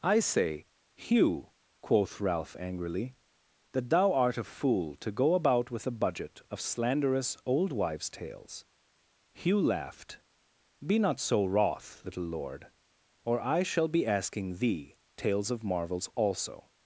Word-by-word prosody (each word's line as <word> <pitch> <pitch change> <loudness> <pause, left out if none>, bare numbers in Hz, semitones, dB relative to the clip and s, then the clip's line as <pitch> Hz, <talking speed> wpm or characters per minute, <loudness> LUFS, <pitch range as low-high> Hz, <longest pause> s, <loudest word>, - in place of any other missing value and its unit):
"I 205 +4 +5
say, 80 - +1 0.3
Hugh," - - +3 0.3
quoth 100 -3 +2
Ralph 85 -6 -2
angrily, 90 +7 -5 0.6
"that 125 -2 -2
thou 190 +4 +6
art 125 -2 +3
a - - -2
fool 90 - -1
to 110 - -6
go 135 - +4
about 125 -8 +3
with 115 -2 -6
a 125 -3 -3
budget - - -3
of - - -8
slanderous 130 +2 +1
old 145 +10 +2
wives' - - -2
tales." - - -11 0.7
Hugh 190 +4 +1
laughed. - - -2 0.6
"Be 205 - +3
not 205 -4 +2
so 100 - +2
wroth, 100 +2 0
little 90 - -6
lord, 85 -1 -7 0.5
or 120 +1 +2
I 160 +8 +1
shall 170 -3 +2
be 165 -3 +1
asking 100 -2 -1
thee 90 - -2 0.2
tales 100 +3 0
of 120 -2 -3
marvels 90 -2 -2
also. 105 -5 -1
120 Hz, 140 wpm, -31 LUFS, 95-145 Hz, 0.7 s, thou